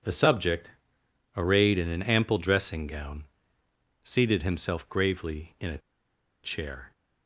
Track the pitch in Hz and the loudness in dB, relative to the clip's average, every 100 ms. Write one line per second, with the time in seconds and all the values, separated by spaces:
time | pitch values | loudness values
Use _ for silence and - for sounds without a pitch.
0 | - - 156 117 87 85 - _ _ _ | -4 2 2 4 0 -2 -6 _ _ _
1 | _ _ _ - 87 98 104 92 85 85 | _ _ _ -4 2 6 6 4 0 -4
2 | 107 113 113 104 87 95 - 80 76 71 | 2 2 2 0 2 2 2 -6 -6 -8
3 | 73 73 76 _ _ _ _ _ _ _ | -10 -12 -14 _ _ _ _ _ _ _
4 | - - 120 101 82 87 - 85 - 98 | -4 0 2 2 0 -2 -2 -4 -4 0
5 | 95 90 82 78 80 _ 90 69 _ _ | 0 0 -6 -8 -12 _ -8 -8 _ _
6 | _ _ _ _ - - 73 65 - _ | _ _ _ _ -10 -8 -8 -10 -16 _
7 | _ _ | _ _